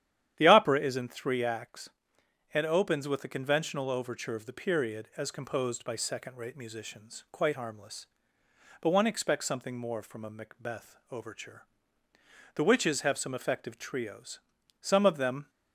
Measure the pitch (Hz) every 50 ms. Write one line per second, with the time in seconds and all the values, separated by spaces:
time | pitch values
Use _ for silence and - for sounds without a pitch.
0 | _ _ _ _ _ _ _ _ 156 170 208 220 - 151 135 143 160 139 123 131
1 | 123 120 - - - 139 127 123 120 120 117 113 123 _ - - - - _ _
2 | _ _ _ _ _ _ _ _ _ _ - 151 151 156 160 180 202 - 165 147
3 | 135 147 143 - - 135 - 143 131 135 143 156 156 - - 147 135 131 127 127
4 | 120 123 120 - - - 117 110 107 117 123 - - 196 175 156 127 113 107 110
5 | 110 - - - 143 139 - - 135 - - 139 127 123 117 - - - 117 110
6 | - - 135 117 - 131 127 123 117 120 127 139 120 110 107 110 107 - - 110
7 | 104 113 - - - _ - - 175 151 143 135 120 113 107 107 98 104 - -
8 | - _ _ _ _ _ _ _ _ _ _ _ - - - - - 165 170 196
9 | 214 233 - - - - 151 - - - 143 127 - 131 123 123 120 117 117 110
10 | 104 - - 117 110 107 107 107 107 _ - _ 113 120 117 107 - - - _
11 | _ _ 135 117 110 113 101 - - 113 104 - - _ _ _ _ _ _ _
12 | _ _ _ _ _ _ - - - - _ - 151 180 254 247 - 165 143 -
13 | - 143 135 - - 135 131 123 - - 131 - - 123 113 _ - - - 131
14 | 117 104 101 107 120 - - - _ _ _ _ _ _ _ _ - - 196 196
15 | 202 196 170 143 131 127 127 143 147 _ _ _ _ _